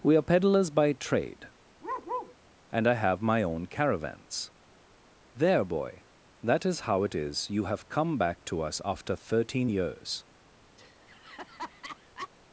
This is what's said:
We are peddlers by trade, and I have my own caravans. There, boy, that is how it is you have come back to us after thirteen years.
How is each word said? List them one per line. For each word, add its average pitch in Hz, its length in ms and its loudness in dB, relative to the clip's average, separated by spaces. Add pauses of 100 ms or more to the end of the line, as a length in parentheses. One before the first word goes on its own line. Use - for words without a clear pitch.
We 151 140 8
are 151 60 4
peddlers 190 480 4
by 147 220 4
trade, 78 560 -2 (1200)
and 110 160 0
I 120 80 4
have 95 260 0
my 113 220 2
own 85 240 -2
caravans. 82 880 -4 (840)
There, 147 300 4
boy, 78 400 -6 (400)
that 127 200 2
is 180 220 -4
how 98 160 2
it 101 140 -2
is 73 320 -4
you 101 180 -2
have 98 240 -6
come 156 300 -2
back 87 280 -2
to 85 160 -4
us 78 220 -6
after 95 320 -4
thirteen 117 540 -2
years. 92 580 -4 (2250)